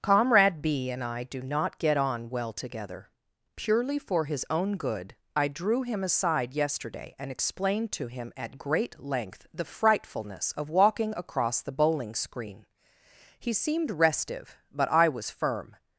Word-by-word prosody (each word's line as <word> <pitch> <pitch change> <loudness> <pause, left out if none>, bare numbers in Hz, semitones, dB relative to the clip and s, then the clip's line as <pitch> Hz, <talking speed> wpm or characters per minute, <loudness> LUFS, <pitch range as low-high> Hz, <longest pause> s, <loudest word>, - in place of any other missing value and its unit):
Comrade 200 - +6
B 140 -5 0
and 125 0 -4
I 120 0 -4
do 130 0 -8
not 145 +3 -1
get 155 -2 +3
on 125 -4 -1
well 120 -3 -3
together. 110 -7 -9 0.4
Purely 245 +7 +1
for 175 - 0
his 145 -3 -2
own 185 +6 0
good, 110 - -5 0.2
I 145 -1 +3
drew 200 - 0
him 215 -6 -3
aside 155 -9 +2
yesterday 145 -1 -3
and 140 -1 -7
explained 195 - -1
to - - -3
him 120 -1 -9
at 135 - -8
great 155 - -1
length 125 -7 -5
the 170 - -4
frightfulness 150 - +1
of 150 0 -6
walking 215 +5 +4
across 120 -9 -1
the 140 - -8
bowling 145 -7 +1
screen. 110 -3 -5 0.7
He 235 - -3
seemed 305 +5 0
restive, 160 -3 +1
but - - 0
I 165 +1 +7
was 120 -7 -5
firm. - - -3
150 Hz, 160 wpm, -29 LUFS, 125-195 Hz, 0.7 s, I